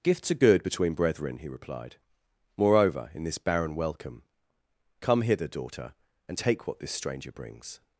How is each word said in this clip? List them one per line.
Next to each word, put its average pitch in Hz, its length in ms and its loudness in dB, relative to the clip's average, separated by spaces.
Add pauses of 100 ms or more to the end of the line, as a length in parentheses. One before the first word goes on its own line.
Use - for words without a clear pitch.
"'Gifts - 280 0
are 147 100 2
good 104 240 8
between 87 320 0
brethren,' 73 460 -2
he 78 80 -12
replied; 64 480 -12 (600)
'moreover, 101 600 4
in 80 80 -6
this 80 160 -6
barren 85 340 -2
welcome. 76 480 -6 (800)
Come 120 220 2
hither, 107 260 0
daughter, 64 480 -10 (320)
and 87 100 -8
take - 320 -2
what - 120 -8
this 71 120 -10
stranger 67 400 -8
brings.' 57 480 -16 (200)